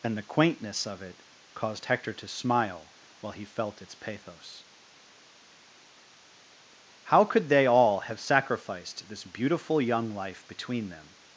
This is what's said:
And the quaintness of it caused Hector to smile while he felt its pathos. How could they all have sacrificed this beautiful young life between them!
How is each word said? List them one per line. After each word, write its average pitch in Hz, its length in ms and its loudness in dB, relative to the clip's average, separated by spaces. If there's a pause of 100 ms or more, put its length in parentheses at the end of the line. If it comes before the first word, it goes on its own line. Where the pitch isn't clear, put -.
And 113 140 -2
the 107 60 -8
quaintness 151 640 0
of 95 140 -10
it 90 200 -16 (320)
caused 110 320 -6
Hector 120 280 -2
to - 140 -14
smile 107 680 -2 (260)
while 104 140 -10
he 101 120 -12
felt 107 360 -6
its 90 120 -18
pathos. - 680 -16 (2500)
How 175 160 6
could 202 260 2
they 139 180 6
all 120 340 6
have 110 180 -10
sacrificed 104 920 -2
this 104 160 -12
beautiful 147 560 0
young 117 320 0
life 98 340 -10
between 113 420 -6
them! 78 260 -18 (220)